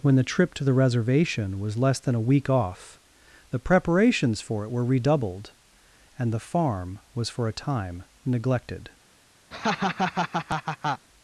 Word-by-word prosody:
When 140 -3 +6
the 130 - +6
trip 180 +8 +1
to 145 - -5
the 135 -1 +4
reservation 125 - +2
was 105 +2 -5
less 135 +1 +3
than 130 - -1
a 110 -1 -1
week 135 +1 +3
off, 105 -9 -1 0.5
the 130 - -2
preparations 175 - +4
for 110 -2 -5
it 110 - -10
were 120 0 -1
redoubled, 120 - +1 0.7
and 120 -3 -1
the 115 - -2
farm 105 - -2
was 115 -3 -3
for 120 -2 -3
a 110 - -4
time 95 -10 -5 0.2
neglected. 125 -1 -2
125 Hz, 140 wpm, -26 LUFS, 110-135 Hz, 0.7 s, When